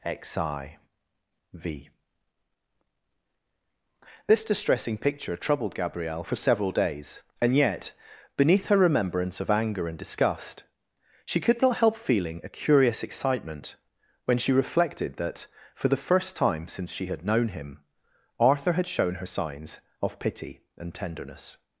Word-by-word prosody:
X - - -1
I 75 +1 -5 0.8
V 80 -4 -9 2.4
This 220 0 +6
distressing 125 - +3
picture 140 -7 -3
troubled 145 +10 -1
Gabrielle 85 -2 -5
for 125 +7 -4
several 105 -8 +3
days, 75 -4 -1 0.2
and 120 +1 +3
yet, 130 -10 +2 0.5
beneath 170 +8 +4
her 205 - +4
remembrance 95 - +1
of 95 - -2
anger 105 -5 -1
and 80 -1 -10
disgust, - - +1 0.6
she 170 - +1
could 235 +7 +2
not 255 -3 +3
help 225 -1 +4
feeling 95 - -1
a - - -13
curious 135 -6 +4
excitement 100 - -1 0.5
when 125 - +2
she 125 +2 +4
reflected 145 +5 0
that, - - -2 0.3
for 135 - -1
the 135 0 0
first 185 0 +2
time 80 +1 0
since 90 -2 -2
she 95 - -1
had 90 -2 -7
known 115 +2 +1
him, 70 -5 -12 0.6
Arthur 140 +7 +4
had 180 +1 -1
shown 130 - 0
her 90 0 -5
signs 80 -4 +1 0.2
of - - -3
pity - - -5 0.2
and 85 -1 -10
tenderness. 85 -2 -5
110 Hz, 140 wpm, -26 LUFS, 85-145 Hz, 2.4 s, This